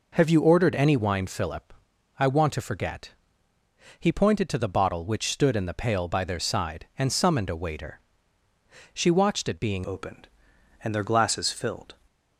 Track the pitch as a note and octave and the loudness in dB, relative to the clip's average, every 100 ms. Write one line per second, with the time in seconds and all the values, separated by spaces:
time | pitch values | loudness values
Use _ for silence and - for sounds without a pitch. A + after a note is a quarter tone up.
0 | _ - D#3 D#3+ D#3+ F3 F3 A2+ D3 C#3 | _ 0 4 6 6 6 4 4 4 4
1 | G#2 G2 F#2 - F2 E2+ _ - _ _ | 2 0 -2 -4 -6 -6 _ -20 _ _
2 | _ - C#3 C#3 D3+ - - G2+ F2 - | _ -2 0 2 2 0 -6 -6 -6 -8
3 | - _ _ _ _ _ _ _ - - | -18 _ _ _ _ _ _ _ -20 -2
4 | E3+ - G3+ G#3+ F#3+ B2+ A2 G#2 F#2+ F2 | -2 2 2 2 -2 -2 -2 2 2 0
5 | E2+ G#2+ - - C#3+ A2 F2+ - B2 G2 | -4 -4 -4 0 2 2 -4 -4 -2 -2
6 | F2 F#2+ F#2+ E2+ - G#2+ E2 D#2+ - - | -2 -2 -2 -4 -4 -4 -4 -8 -16 -6
7 | C3+ - F#3 C#3+ F#2 E2 F2 D#2 D2 - | -4 0 2 0 -2 -6 -6 -8 -12 -16
8 | _ _ _ _ _ _ _ - - - | _ _ _ _ _ _ _ -20 -18 -2
9 | F3+ E3+ G3+ - - F#2 A2+ F#2+ F#2 F#2+ | 2 2 2 0 -6 -4 -4 -4 -6 -8
10 | - - - _ _ _ _ _ A#2 G#2+ | -12 -16 -20 _ _ _ _ _ -4 -4
11 | G2+ A2+ G#2+ - - - A#2+ - - - | 2 2 2 0 -4 -4 -6 -8 -14 -20
12 | _ _ _ | _ _ _